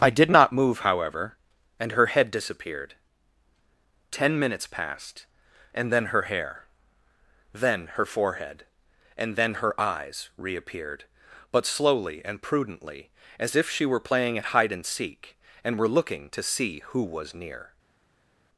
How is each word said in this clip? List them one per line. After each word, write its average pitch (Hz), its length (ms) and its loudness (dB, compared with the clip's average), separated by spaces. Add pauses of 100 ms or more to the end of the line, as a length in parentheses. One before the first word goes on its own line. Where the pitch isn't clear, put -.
I 135 60 8
did 151 220 6
not 156 200 10
move, 127 280 2
however, 87 580 -2 (420)
and 117 120 -4
her 120 160 6
head 120 240 4
disappeared. 80 640 -8 (1120)
Ten 147 300 0
minutes 123 260 -2
passed, - 600 -10 (480)
and 120 180 -2
then 117 140 2
her 104 160 0
hair, 85 400 -6 (920)
then 107 320 0
her 104 200 -2
forehead, 90 600 -4 (500)
and 113 200 -6
then 113 200 2
her 107 240 -2
eyes 76 580 -4
reappeared, 85 680 -8 (480)
but 123 160 2
slowly 110 580 0
and 101 160 -8
prudently, 87 680 -6 (260)
as 120 180 -4
if 160 140 4
she - 160 -2
were 127 240 0
playing 123 300 0
at - 180 -6
hide 110 160 6
and 90 140 -8
seek, - 520 -8 (280)
and 117 120 0
were 110 120 2
looking 92 400 0
to - 140 -8
see 90 380 -4 (100)
who 127 120 0
was 80 320 -8
near. 82 380 -14 (840)